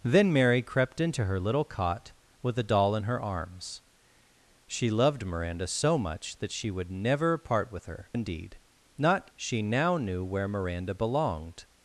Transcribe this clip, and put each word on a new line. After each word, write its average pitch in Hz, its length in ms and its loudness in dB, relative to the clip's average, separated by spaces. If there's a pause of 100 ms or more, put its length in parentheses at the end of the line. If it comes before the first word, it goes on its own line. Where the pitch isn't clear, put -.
Then 180 300 6
Mary 123 300 6
crept - 360 0
into 165 260 0
her 95 140 0
little 113 240 0
cot 92 480 -2 (300)
with 123 140 -2
the 120 80 0
doll 101 320 4
in 107 80 -2
her 117 180 -2
arms. 90 600 -8 (840)
She - 240 -2
loved 117 360 2
Miranda 85 420 -4
so 156 300 2
much 87 420 -6
that 104 120 -4
she - 200 -6
would 92 180 -6
never 143 480 0
part 110 340 -2
with 95 140 -10
her, - 260 -12
indeed; 92 460 -6 (380)
not 170 380 2
she - 280 -4
now 139 340 0
knew 92 300 -2
where 98 240 -2
Miranda 92 440 -4
belonged. 113 720 -4 (180)